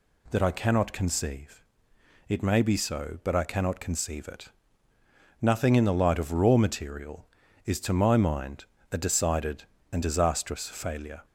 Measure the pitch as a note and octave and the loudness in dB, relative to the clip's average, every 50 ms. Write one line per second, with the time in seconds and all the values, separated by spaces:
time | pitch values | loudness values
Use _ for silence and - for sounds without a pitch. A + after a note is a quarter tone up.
0 | _ _ _ _ _ - - G2+ F#2+ F#2 E2+ - - A2+ A2+ A2+ G2+ - - - | _ _ _ _ _ -4 0 0 2 0 0 0 0 2 2 2 0 0 -2 -4
1 | F#2+ F2 - - - D2+ C#2 C#2 C#2+ - - - _ _ _ _ _ _ _ _ | -2 -2 -2 -4 -6 -6 -8 -10 -14 -20 -20 -20 _ _ _ _ _ _ _ _
2 | _ _ _ _ _ _ G#2 - - G2 G2+ A2+ A2+ A2 G#2 F#2+ - - D#2 D2 | _ _ _ _ _ _ -4 -2 0 2 2 2 4 2 0 0 -2 -4 -6 -6
3 | D2 D2+ E2 F2 _ F#2+ E2+ F2+ E2 - - G2+ F#2 F#2 F#2 - - - F2 - | -8 -10 -12 -6 _ 0 0 0 0 0 -4 -2 -2 -2 -4 -4 -6 -6 -4 -4
4 | - - D#2 D2+ - - - - - - _ _ _ _ _ _ _ _ _ _ | -4 -6 -8 -12 -12 -14 -16 -16 -20 -20 _ _ _ _ _ _ _ _ _ _
5 | _ _ _ _ _ _ _ _ A2+ A2+ A2+ - - B2+ B2 B2 A2+ G2+ F2+ F2+ | _ _ _ _ _ _ _ _ 0 0 2 4 4 4 6 6 6 4 4 4
6 | F#2 F2 E2 E2+ D#2+ D2+ E2+ E2+ F#2 A2+ B2+ A#2+ A2 E2 - - D2+ C#2+ C#2+ C#2+ | 4 4 4 2 -2 -2 0 4 4 6 6 6 4 2 0 -6 -10 -12 -12 -12
7 | C#2+ D2 D2+ - - _ _ _ _ _ _ _ _ - F2+ - - - F#2 F2+ | -12 -14 -16 -18 -20 _ _ _ _ _ _ _ _ -6 -6 -4 -2 0 2 2
8 | G2 A2 A#2 A#2 G2+ E2 D2+ C#2 C2 C2+ C#2+ - - _ _ _ _ _ - E2+ | 4 4 4 4 4 2 0 -2 -6 -10 -12 -16 -18 _ _ _ _ _ -8 -4
9 | F2+ F#2 - - F2+ E2 D#2+ D#2+ D2+ D2+ D2 - - _ _ _ _ _ - F2 | -2 -2 -2 0 0 0 0 0 -2 -4 -8 -8 -14 _ _ _ _ _ -4 -2
10 | D#2+ E2 D#2 F2+ E2+ E2 D2 - - - - - - - - - - E2+ D#2 D2 | -2 0 2 2 2 2 2 -2 -6 -6 -8 -10 -10 -14 -12 -10 -8 -8 -8 -8
11 | D2 D2+ D2 C#2+ - _ | -10 -12 -14 -16 -18 _